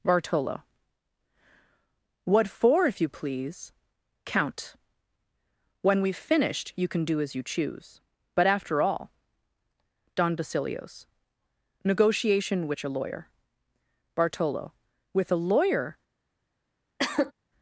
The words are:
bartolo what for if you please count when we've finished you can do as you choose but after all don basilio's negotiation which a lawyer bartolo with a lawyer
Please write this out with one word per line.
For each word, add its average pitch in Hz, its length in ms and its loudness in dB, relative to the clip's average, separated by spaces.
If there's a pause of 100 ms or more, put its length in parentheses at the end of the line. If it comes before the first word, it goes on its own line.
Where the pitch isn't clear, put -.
bartolo 170 600 0 (1600)
what 208 240 4
for 302 400 4
if 226 120 -2
you 165 80 2
please 135 640 -8 (540)
count - 500 -2 (1040)
when 196 200 4
we've 190 140 0
finished - 600 -2
you 180 120 -2
can 165 180 -2
do 151 160 -2
as 143 140 -6
you 127 80 -6
choose - 580 -6 (320)
but 180 140 4
after 190 340 0
all 180 300 -2 (1040)
don 170 200 2
basilio's - 720 -6 (760)
negotiation 202 840 2
which 143 160 -6
a 143 60 -6
lawyer - 420 -6 (840)
bartolo 165 580 -2 (400)
with 190 180 0
a 180 40 4
lawyer 190 640 0 (1600)